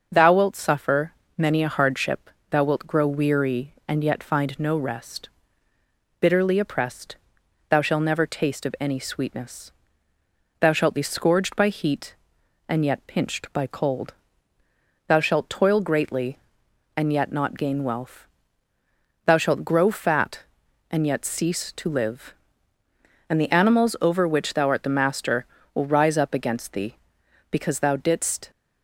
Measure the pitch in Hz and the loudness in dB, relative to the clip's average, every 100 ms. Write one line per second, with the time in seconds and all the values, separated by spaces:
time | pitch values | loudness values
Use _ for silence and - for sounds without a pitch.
0 | _ 165 165 185 202 - - 147 - 143 | _ 6 8 6 2 -2 -2 -2 0 -2
1 | 160 _ _ - 156 156 156 - 139 131 | -2 _ _ -2 0 0 0 2 0 0
2 | - 135 - _ _ 147 143 147 - 156 | -4 -6 -8 _ _ 0 0 -2 -2 0
3 | 147 143 147 147 135 123 139 _ - 151 | 0 0 0 0 0 -4 -8 _ -4 -2
4 | 151 - - 147 143 135 151 156 131 120 | 0 -2 -2 -2 -2 -4 -4 -2 -4 -8
5 | - - - _ _ _ _ _ _ _ | -12 -18 -18 _ _ _ _ _ _ _
6 | _ _ 175 180 190 190 208 - 123 - | _ _ 0 2 2 0 -2 -4 -6 -8
7 | - - _ _ _ _ _ 151 147 156 | -20 -20 _ _ _ _ _ 2 2 0
8 | 156 156 156 - 151 - 135 - 143 135 | 0 0 -2 0 -4 -2 -8 -6 -4 -4
9 | - - 131 123 123 - - _ _ _ | -6 -6 -6 -6 -12 -16 -20 _ _ _
10 | _ _ _ _ _ _ 160 156 160 143 | _ _ _ _ _ _ 2 4 0 0
11 | 143 - 170 180 190 - 208 - 156 139 | -6 -2 2 2 0 0 0 0 -4 -4
12 | - _ _ _ _ _ - 160 147 131 | -8 _ _ _ _ _ -4 0 0 -2
13 | - 180 - - - 147 135 - 147 127 | -4 -4 -4 -8 -6 -6 -6 -2 -2 -2
14 | - _ _ _ _ _ _ _ _ _ | -8 _ _ _ _ _ _ _ _ _
15 | - 160 156 151 - - 196 208 170 151 | 2 2 4 0 -2 0 2 2 2 0
16 | - 131 123 139 _ _ _ _ _ - | 0 -4 -4 -8 _ _ _ _ _ -4
17 | 156 147 139 147 143 - 143 139 135 117 | 0 0 -2 -2 -4 -4 -4 -2 -4 -6
18 | 127 - - _ _ _ _ _ _ _ | -10 -18 -20 _ _ _ _ _ _ _
19 | _ _ - 160 - 143 156 165 190 208 | _ _ 2 4 4 -2 0 2 2 0
20 | 180 151 - - - _ _ _ _ 160 | 0 0 0 -6 -20 _ _ _ _ -2
21 | 151 135 - - 170 175 - - 175 139 | -2 -2 -6 -4 -4 -4 -8 -8 -4 -2
22 | 110 123 - _ _ _ _ _ _ _ | -4 -6 -18 _ _ _ _ _ _ _
23 | _ _ _ 160 151 170 208 233 233 - | _ _ _ 0 4 4 6 4 2 0
24 | 170 175 175 151 - - 139 135 139 139 | 0 2 0 0 -2 -2 0 0 0 0
25 | 135 - - 120 - _ _ - 143 147 | 0 -2 -2 -4 -4 _ _ -6 0 4
26 | 156 156 139 139 127 117 - 101 107 - | 4 2 0 -2 -4 -6 -6 -8 -8 -10
27 | _ _ _ _ _ 156 - 143 147 139 | _ _ _ _ _ -4 -2 0 0 0
28 | 160 165 - - - _ _ _ | 0 0 -2 -6 -10 _ _ _